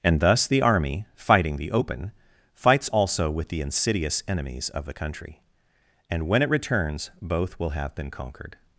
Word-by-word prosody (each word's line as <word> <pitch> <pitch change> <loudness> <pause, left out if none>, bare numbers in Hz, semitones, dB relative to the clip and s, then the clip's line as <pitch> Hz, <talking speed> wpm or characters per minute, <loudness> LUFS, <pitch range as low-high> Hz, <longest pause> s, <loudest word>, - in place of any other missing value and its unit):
And 85 -4 +4
thus 105 +10 +5
the 135 0 +3
army, 95 -3 +2
fighting 80 -6 +4
the 75 +3 -7
open, 100 - -2 0.4
fights 130 +2 +4
also 95 -6 +1
with 80 +1 -5
the 80 -3 -4
insidious 80 - 0
enemies 70 -9 -4
of - - -8
the - - -10
country, 75 -1 -10 0.7
and 80 -2 -3
when 115 +6 +4
it 145 - +2
returns 85 - -1
both 85 +1 -4
will 85 -2 -3
have 70 -2 -6
been 70 - -8
conquered. 65 - -13
85 Hz, 170 wpm, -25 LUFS, 75-105 Hz, 0.7 s, thus